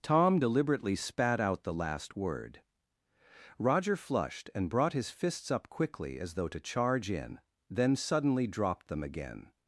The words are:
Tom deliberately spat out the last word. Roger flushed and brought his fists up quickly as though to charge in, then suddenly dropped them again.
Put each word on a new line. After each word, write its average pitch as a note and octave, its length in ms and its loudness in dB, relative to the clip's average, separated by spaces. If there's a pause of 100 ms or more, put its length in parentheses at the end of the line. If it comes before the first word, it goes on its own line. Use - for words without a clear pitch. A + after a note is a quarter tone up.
Tom F3 380 4
deliberately C3 580 2
spat A#2+ 460 0
out G2 220 2
the F2 100 -4
last D#2 420 -4
word. C2+ 460 -6 (960)
Roger F3+ 380 2
flushed - 580 -4
and F#2+ 140 0
brought C3 240 2
his C3 180 -2
fists - 400 -4
up B2+ 180 -2
quickly C#2 500 -6
as F2 160 -8
though F2 140 -2
to F2+ 100 -8
charge A#2+ 520 0
in, B1+ 280 -6 (300)
then B2 260 4
suddenly C3+ 520 2
dropped G2+ 400 -2
them D2+ 160 -4
again. C2 480 -8 (160)